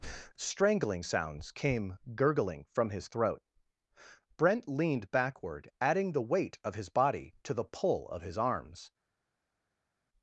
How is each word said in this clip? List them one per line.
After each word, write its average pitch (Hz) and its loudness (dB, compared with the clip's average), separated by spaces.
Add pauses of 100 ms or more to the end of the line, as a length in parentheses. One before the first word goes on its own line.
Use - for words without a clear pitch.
(340)
Strangling 143 2
sounds 78 -4
came 107 -2 (160)
gurgling 110 2
from 113 0
his 98 -6
throat. 110 0 (920)
Brent 196 4
leaned 139 0
backward, 127 -2 (100)
adding 175 2
the 131 0
weight 143 0
of 107 -4
his 98 -8
body 113 2
to 139 -4
the 117 -2
pull 110 0
of 87 -8
his 90 -8
arms. 92 -4 (1300)